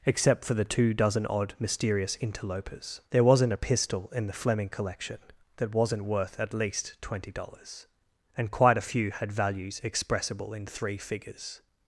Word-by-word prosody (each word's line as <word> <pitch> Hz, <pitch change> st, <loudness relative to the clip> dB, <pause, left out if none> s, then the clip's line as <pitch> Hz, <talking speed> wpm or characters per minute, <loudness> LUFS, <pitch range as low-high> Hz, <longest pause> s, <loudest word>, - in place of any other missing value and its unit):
Except -, -, +4 dB
for 125 Hz, -, -1 dB
the 105 Hz, -1 st, +1 dB
two 115 Hz, +1 st, +3 dB
dozen 110 Hz, 0 st, +2 dB
odd 100 Hz, -1 st, -2 dB
mysterious 105 Hz, -3 st, 0 dB
interlopers, 100 Hz, -5 st, -7 dB
there 125 Hz, -, +6 dB
wasn't 130 Hz, -2 st, +7 dB
a 100 Hz, -, -3 dB
pistol 105 Hz, -6 st, +1 dB
in 115 Hz, -4 st, -2 dB
the 100 Hz, -, -7 dB
Fleming 105 Hz, -4 st, -1 dB
collection 95 Hz, -2 st, -6 dB, 0.4 s
that 115 Hz, -2 st, -3 dB
wasn't 115 Hz, -2 st, +1 dB
worth 100 Hz, -2 st, -2 dB
at 110 Hz, -1 st, -3 dB
least 110 Hz, -3 st, -3 dB
twenty -, -, -8 dB
dollars, -, -, -12 dB, 0.5 s
and 115 Hz, -3 st, -2 dB
quite 125 Hz, +2 st, +7 dB
a -, -, -4 dB
few 110 Hz, -5 st, 0 dB
had 105 Hz, 0 st, -6 dB
values 100 Hz, -2 st, -2 dB
expressible 100 Hz, +1 st, -2 dB
in 105 Hz, -2 st, -9 dB
three 100 Hz, 0 st, -5 dB
figures. -, -, -9 dB
105 Hz, 165 wpm, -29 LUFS, 100-115 Hz, 0.5 s, wasn't